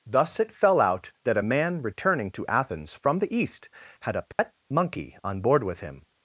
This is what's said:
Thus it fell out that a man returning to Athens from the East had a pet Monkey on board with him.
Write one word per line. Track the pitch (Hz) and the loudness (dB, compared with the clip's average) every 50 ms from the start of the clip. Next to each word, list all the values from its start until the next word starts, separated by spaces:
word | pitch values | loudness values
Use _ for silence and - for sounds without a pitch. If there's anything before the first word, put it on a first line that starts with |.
| _ | _
Thus | - 107 131 151 165 - - | 2 2 2 2 2 0 -4
it | 220 220 | -4 -4
fell | - - - 190 190 151 | 2 4 4 4 6 6
out | 110 92 92 92 - - _ _ _ | 4 4 2 -2 -6 -16 _ _ _
that | 120 110 | 0 0
a | 104 | 2
man | 98 110 127 143 160 175 180 165 | 2 2 0 0 0 -2 -2 -4
returning | 123 110 98 - - 190 185 143 104 95 | -6 -6 -8 -2 0 0 0 0 -2 -6
to | - - - | -6 -8 -4
Athens | - 104 123 139 - 90 78 76 76 - | 0 0 0 0 -2 -6 -8 -8 -14 -16
from | - - 139 151 190 | -2 0 0 0 0
the | 214 - - | -2 -2 -2
East | 240 190 - - - - - _ - - - - _ | -2 -2 -4 -6 -14 -18 -20 _ -20 -20 -20 -20 _
had | - 120 98 | -6 -4 -4
a | 92 - | -4 -6
pet | _ - - 175 - _ _ _ _ | _ -4 -4 -4 -4 _ _ _ _
Monkey | 135 160 180 170 - - 71 - - - - | 0 0 0 0 -4 -8 -10 -10 -16 -10 -8
on | 98 98 95 | -8 -6 0
board | 92 120 143 147 117 | 2 4 4 4 2
with | 92 85 - | -2 -6 -8
him. | 98 78 69 69 _ _ _ _ | -10 -14 -14 -16 _ _ _ _